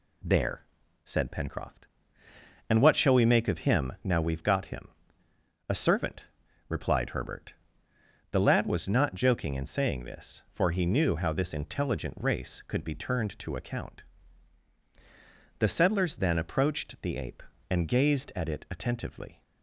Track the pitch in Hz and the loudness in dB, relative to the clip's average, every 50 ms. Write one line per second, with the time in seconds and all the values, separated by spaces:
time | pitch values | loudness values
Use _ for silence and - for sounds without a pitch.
0 | _ _ _ _ - 82 95 78 62 57 50 - _ _ _ _ _ _ _ _ | _ _ _ _ 0 2 2 2 2 0 -6 -8 _ _ _ _ _ _ _ _
1 | _ - - 80 67 65 - - 76 71 - - - - - - - _ _ _ | _ -4 -2 -2 -2 -2 -4 -6 -6 -4 -6 -8 -10 -10 -16 -20 -20 _ _ _
2 | _ _ _ _ _ - - - - - - - _ _ 110 113 123 151 143 - | _ _ _ _ _ -20 -20 -20 -20 -20 -20 -20 _ _ 4 6 6 6 6 6
3 | - 143 131 127 117 117 120 117 117 - 90 - - 143 113 82 67 67 85 - | 4 6 6 6 6 6 6 4 4 2 -2 0 2 2 2 2 2 -2 -6 -6
4 | - 95 90 82 80 82 82 - - 107 98 95 95 - - - - - _ _ | -2 0 2 2 2 0 -2 0 2 0 0 0 0 -8 -12 -12 -12 -18 _ _
5 | _ _ _ _ _ _ _ _ _ _ _ _ _ - 101 - - 160 190 233 | _ _ _ _ _ _ _ _ _ _ _ _ _ -2 0 2 4 2 2 2
6 | - - - - - _ _ _ _ _ _ _ _ _ 80 78 - - 76 64 | -2 -6 -8 -12 -20 _ _ _ _ _ _ _ _ _ -6 -4 0 0 0 2
7 | 60 - - 65 57 53 50 - _ - - _ _ _ _ _ _ _ _ _ | 0 -2 -4 -6 -6 -6 -8 -12 _ -20 -20 _ _ _ _ _ _ _ _ _
8 | _ _ _ _ _ _ - 95 95 131 160 202 - 113 92 85 - 95 104 123 | _ _ _ _ _ _ 0 2 4 4 4 2 2 0 -2 -2 -2 0 0 0
9 | 143 - - - 127 127 120 - - 78 69 67 67 - - - 139 117 73 62 | 0 0 -2 0 2 2 2 2 -2 -4 -2 -2 -4 -2 -2 -2 -2 -2 -2 -4
10 | 62 57 50 - - - - - _ _ _ - 101 87 85 90 104 - 104 143 | -6 -10 -12 -10 -10 -10 -10 -12 _ _ _ 0 0 0 2 2 0 2 2 2
11 | 165 123 82 76 95 80 78 87 90 - - 76 71 - - - 143 139 110 - | 2 2 0 0 0 0 0 0 -2 -2 -2 -4 -6 -4 -4 -4 -2 -2 -2 -2
12 | - 76 - - - 135 110 65 64 - - - - - - 92 - 82 78 - | -4 -8 -8 -4 -4 -4 -2 -4 -4 -8 -8 -8 -8 -6 -6 -4 -4 -4 -8 -8
13 | - - 127 123 113 101 - - - 82 69 64 - - - 123 - 50 - - | -4 -4 -2 -2 -2 -4 -6 -8 -8 -6 -6 -6 -6 -8 -10 -10 -10 -12 -16 -20
14 | - - _ - - - - - - _ _ _ _ _ _ _ _ _ _ - | -20 -20 _ -20 -20 -20 -20 -20 -20 _ _ _ _ _ _ _ _ _ _ -20
15 | - - - - - - - - _ _ _ _ 113 104 - - 165 196 220 208 | -20 -20 -20 -20 -20 -20 -20 -20 _ _ _ _ 0 2 4 4 2 2 2 0
16 | 185 160 - - 95 90 85 82 82 - - 131 139 151 147 - - - - _ | -2 -2 -2 0 0 2 2 2 0 0 0 0 0 0 0 -4 -8 -8 -12 _
17 | - 90 71 64 65 60 - - - - _ _ _ _ 92 90 85 78 120 123 | -6 -4 -4 -4 -6 -8 -10 -14 -20 -20 _ _ _ _ 0 0 2 2 2 2
18 | 139 147 147 131 - - - 92 82 80 78 - - _ - - - 123 123 - | 4 2 2 0 -2 -4 -4 -4 -4 -4 -4 -6 -6 _ -12 -6 -4 -4 -4 -2
19 | - 64 - - 50 50 - _ _ _ _ _ | -6 -10 -8 -10 -14 -14 -14 _ _ _ _ _